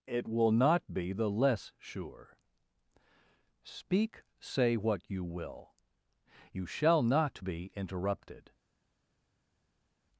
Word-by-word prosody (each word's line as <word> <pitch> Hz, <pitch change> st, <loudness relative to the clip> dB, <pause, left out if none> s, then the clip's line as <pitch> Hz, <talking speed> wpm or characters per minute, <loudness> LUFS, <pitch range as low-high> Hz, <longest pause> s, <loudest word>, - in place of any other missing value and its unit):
It 120 Hz, 0 st, -3 dB
will 115 Hz, 0 st, +3 dB
not 140 Hz, +10 st, +4 dB
be 90 Hz, +1 st, -3 dB
the 110 Hz, +2 st, 0 dB
less 115 Hz, +2 st, +1 dB
sure. -, -, -12 dB, 1.3 s
Speak 215 Hz, +4 st, -2 dB, 0.2 s
say 120 Hz, -3 st, +2 dB
what 105 Hz, -4 st, -1 dB
you 95 Hz, -2 st, -4 dB
will. 85 Hz, 0 st, -9 dB, 0.8 s
You 95 Hz, -1 st, -6 dB
shall 155 Hz, -, +4 dB
not 140 Hz, -4 st, +2 dB
be 90 Hz, 0 st, -6 dB
interrupted." 95 Hz, 0 st, -5 dB
110 Hz, 100 wpm, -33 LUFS, 95-130 Hz, 1.3 s, not